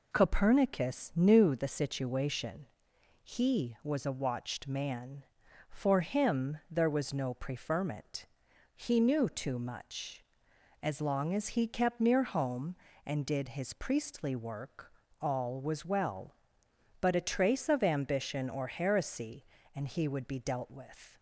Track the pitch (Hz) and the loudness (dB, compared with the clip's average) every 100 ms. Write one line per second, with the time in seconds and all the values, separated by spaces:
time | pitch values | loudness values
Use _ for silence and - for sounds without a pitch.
0 | _ - 190 - 202 269 262 - 127 - | _ 2 4 6 6 6 4 0 -4 -4
1 | - 165 185 226 190 131 139 - 147 - | -6 2 8 10 8 4 -2 -2 -4 -2
2 | 127 131 143 - 113 104 143 _ _ _ | -2 0 -2 -2 -8 -10 -18 _ _ _
3 | _ _ - - 254 247 123 110 151 143 | _ _ -12 -2 0 0 -2 -6 -6 -4
4 | 143 131 135 120 - - 139 135 143 120 | -4 -2 -2 -2 -6 -8 -4 -4 -2 -4
5 | 127 139 - _ _ - - - 202 190 | -8 -16 -18 _ _ -20 -20 -2 2 2
6 | 160 285 269 135 131 151 _ 165 160 147 | 2 2 2 2 -2 -6 _ 0 2 0
7 | 139 139 135 120 - 127 - 165 190 107 | -2 -4 -4 -6 -8 -8 -2 -2 -2 -6
8 | _ - - _ _ _ _ _ - 233 | _ -14 -14 _ _ _ _ _ 0 4
9 | 233 311 220 - 147 123 120 120 - - | 4 4 0 -2 -4 -4 -6 -8 -12 -12
10 | - - _ _ _ _ _ _ 156 143 | -12 -16 _ _ _ _ _ _ -6 -2
11 | 151 139 151 202 - 240 233 - 240 240 | -2 0 0 -2 -2 -2 -2 2 0 4
12 | 226 262 254 175 131 123 151 185 - - | 4 4 2 0 0 -2 -6 -8 -18 -16
13 | - 147 139 147 131 143 131 - - 285 | -4 -2 0 -2 -2 -6 -8 -8 -2 -2
14 | - - 147 127 113 107 127 - - _ | -2 -8 -4 -4 -6 -8 -12 -16 -20 _
15 | _ _ 151 135 123 131 139 156 165 196 | _ _ -2 -2 -2 -4 -4 -4 -2 0
16 | 160 95 95 _ _ _ _ _ _ _ | 0 -4 -12 _ _ _ _ _ _ _
17 | 185 175 - - 190 269 - 285 190 147 | 2 2 -2 2 2 2 2 2 4 2
18 | 135 135 - 139 131 135 127 - 175 208 | 0 -2 -2 -4 -4 -4 -6 -2 2 2
19 | - - 113 135 _ _ _ 139 139 - | 0 -8 -10 -10 _ _ _ -8 -4 0
20 | 151 135 123 135 127 123 117 135 120 - | 0 -2 -4 -6 -4 -4 -6 -14 -18 -20
21 | - - | -20 -20